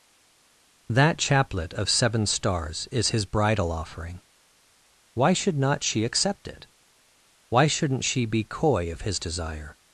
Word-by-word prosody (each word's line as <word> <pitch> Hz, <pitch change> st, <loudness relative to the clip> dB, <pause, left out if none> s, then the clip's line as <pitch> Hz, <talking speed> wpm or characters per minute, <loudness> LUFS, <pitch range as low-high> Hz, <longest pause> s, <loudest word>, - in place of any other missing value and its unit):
That 135 Hz, +8 st, +4 dB
chaplet 100 Hz, -, 0 dB
of 105 Hz, -2 st, -5 dB
seven 115 Hz, -4 st, +3 dB
stars 85 Hz, -6 st, -2 dB
is 115 Hz, -6 st, +1 dB
his 110 Hz, -4 st, 0 dB
bridal 105 Hz, -4 st, 0 dB
offering. 85 Hz, +2 st, -10 dB, 0.9 s
Why 185 Hz, -, +4 dB
should 190 Hz, -3 st, 0 dB
not 135 Hz, +1 st, 0 dB
she 110 Hz, -1 st, 0 dB
accept 195 Hz, +11 st, 0 dB
it? -, -, -15 dB, 0.8 s
Why 150 Hz, -, +5 dB
shouldn't 135 Hz, -4 st, 0 dB
she 125 Hz, -3 st, +1 dB
be 110 Hz, -1 st, -2 dB
coy 110 Hz, -, -1 dB
of -, -, -13 dB
his 100 Hz, -6 st, -3 dB
desire? 80 Hz, -3 st, -8 dB
110 Hz, 140 wpm, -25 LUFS, 85-135 Hz, 0.9 s, Why